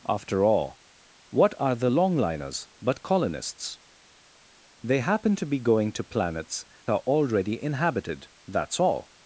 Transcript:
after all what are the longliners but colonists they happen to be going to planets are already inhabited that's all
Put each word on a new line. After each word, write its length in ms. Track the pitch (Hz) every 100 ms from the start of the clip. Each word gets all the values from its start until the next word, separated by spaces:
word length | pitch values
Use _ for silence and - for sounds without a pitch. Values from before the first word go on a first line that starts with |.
| -
after 360 | 104 - 98
all 360 | 104 101 69 - - _ - - -
what 240 | 117 202 -
are 160 | 139
the 160 | 120 123
longliners 760 | 135 190 165 90 78 69 69 - -
but 200 | 110 139
colonists 800 | - 185 120 73 - - - - - - - - - - - - - -
they 180 | 117 135
happen 360 | 131 214 220 202
to 100 | 151
be 140 | 139
going 320 | 120 110 107
to 100 | -
planets 600 | 104 117 87 80 80 - - - -
are 120 | 104
already 600 | - 151 139 107 95 110
inhabited 680 | 147 135 165 117 85 71 - - -
that's 320 | 98 76 -
all 300 | 185 71 - -